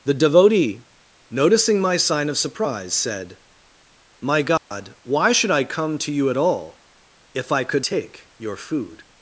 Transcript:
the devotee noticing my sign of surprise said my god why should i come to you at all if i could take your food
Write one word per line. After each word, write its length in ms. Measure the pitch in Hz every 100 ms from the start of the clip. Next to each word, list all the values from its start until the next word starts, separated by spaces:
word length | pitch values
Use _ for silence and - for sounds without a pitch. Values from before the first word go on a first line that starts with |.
the 120 | 139
devotee 720 | 139 156 160 202 214 131 104 - _ _ _ _
noticing 500 | 120 156 220 226 202
my 160 | 185
sign 320 | 180 - 151 147
of 100 | 139
surprise 580 | 143 - 185 110 92
said 420 | - 123 101 90 - _ _ _ _ _ _ _ _
my 220 | 131 151
god 540 | 147 165 _ 101 98 -
why 280 | 120 143 202
should 220 | 247 208
i 140 | 151
come 320 | 131 - 156 151
to 160 | -
you 160 | 143 135
at 80 | 127
all 480 | 170 113 80 - _ _ _ _ _
if 180 | - -
i 140 | 139
could 200 | 127 143
take 480 | 131 180 87 - - _
your 200 | 110 95
food 480 | - 151 92 82 - _